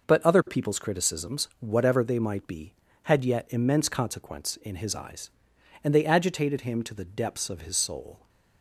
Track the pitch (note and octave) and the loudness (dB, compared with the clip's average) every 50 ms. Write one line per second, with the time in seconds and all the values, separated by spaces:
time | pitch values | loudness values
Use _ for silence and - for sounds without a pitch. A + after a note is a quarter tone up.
0 | _ - D#3 D#3 - E3 E3+ F#3+ - - - C3+ A2 G#2+ G2+ - - A2 G2 F2+ | _ 4 4 6 6 6 6 6 4 4 -4 -4 -2 -2 -6 -4 -6 -6 -4 -2
1 | - - E2+ D#2 E2+ F2 C3+ D3 - - _ _ B2+ A2 G#2 A#2 A#2+ B2+ B2+ C3 | -2 -2 -2 -4 -8 -8 -6 -6 -6 -8 _ _ -6 0 2 4 4 4 4 4
2 | A#2 A#2 B2 A#2+ A2+ G#2+ G2+ G2+ - - F#2 D#2 D#2 - _ _ _ _ _ _ | 2 2 0 0 0 -2 -2 -6 -8 -8 -12 -12 -12 -16 _ _ _ _ _ _
3 | _ - D#3+ C#3 C3 B2+ A#2+ A#2 - - - A#2 A#2+ B2+ C#3+ D#3 D3 - - - | _ 2 2 4 4 0 0 0 -2 -2 -2 0 2 4 4 2 2 0 -2 -2
4 | B2 A2 - - - - - C#2+ C#2+ - - - - A2 F#2+ E2+ A2 G#2 - - | -2 -2 -4 -10 -12 -14 -14 -10 -8 -8 -10 -8 -10 -10 -8 -6 -6 -6 -6 -6
5 | - - - - - - _ _ _ _ _ _ _ _ - - - D3+ D3 D3+ | -8 -14 -16 -16 -18 -20 _ _ _ _ _ _ _ _ -20 -4 -2 4 4 4
6 | D3+ D#3 D#3+ F3 E3+ F#3 E3+ - D3 C#3+ C#3+ C3 - C3 A#2 A#2 A2+ - A2 G#2 | 6 6 4 4 4 2 -2 0 -2 -2 -2 -4 -4 -4 -4 -4 -4 -6 -10 -12
7 | F#2 F2 G2+ - A#2 G#2 - - - - G2 D#2+ D#2+ E2+ E2+ - - - E2 C2+ | -12 -8 -4 -4 -4 -4 -4 -6 -8 -8 -8 -10 -10 -4 -2 -2 -2 -2 -6 -10
8 | B1+ - - - _ _ _ _ _ _ _ _ | -12 -14 -20 -20 _ _ _ _ _ _ _ _